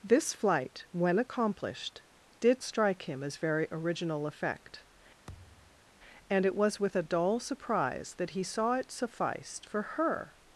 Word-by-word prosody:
This 235 Hz, +9 st, +5 dB
flight, 170 Hz, -, +1 dB
when 175 Hz, +1 st, +3 dB
accomplished, 230 Hz, -4 st, -2 dB, 0.4 s
did 250 Hz, +2 st, +5 dB
strike 195 Hz, -5 st, +1 dB
him 140 Hz, -2 st, -6 dB
as 145 Hz, 0 st, -6 dB
very 160 Hz, -1 st, +1 dB
original 160 Hz, -2 st, -2 dB
effect, 150 Hz, +1 st, -5 dB, 1.5 s
and 195 Hz, -1 st, +4 dB
it 190 Hz, -, +3 dB
was 210 Hz, 0 st, +3 dB
with 200 Hz, -1 st, 0 dB
a 185 Hz, -, +3 dB
dull 175 Hz, +7 st, +2 dB
surprise 240 Hz, -7 st, -2 dB
that 175 Hz, -1 st, -4 dB
he 190 Hz, -1 st, -3 dB
saw 220 Hz, +6 st, +1 dB
it 260 Hz, 0 st, -3 dB
sufficed 245 Hz, -2 st, -4 dB
for 210 Hz, -1 st, -1 dB
her. 320 Hz, +8 st, -1 dB
195 Hz, 140 wpm, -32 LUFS, 170-225 Hz, 1.5 s, This